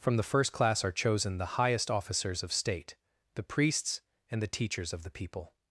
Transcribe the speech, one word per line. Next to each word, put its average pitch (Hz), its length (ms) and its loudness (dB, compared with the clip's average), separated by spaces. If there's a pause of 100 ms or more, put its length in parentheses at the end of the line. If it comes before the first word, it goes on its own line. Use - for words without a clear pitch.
From 120 160 4
the 107 60 2
first 135 280 2
class 113 320 2
are 95 80 0
chosen 101 460 0
the 90 240 -2
highest 123 300 2
officers 98 500 -2
of 87 100 -6
state, - 440 -4 (400)
the 110 80 -4
priests, - 580 0 (300)
and 110 100 0
the 107 60 0
teachers 104 460 -4
of 85 100 -8
the 95 80 -10
people. 90 420 -8 (160)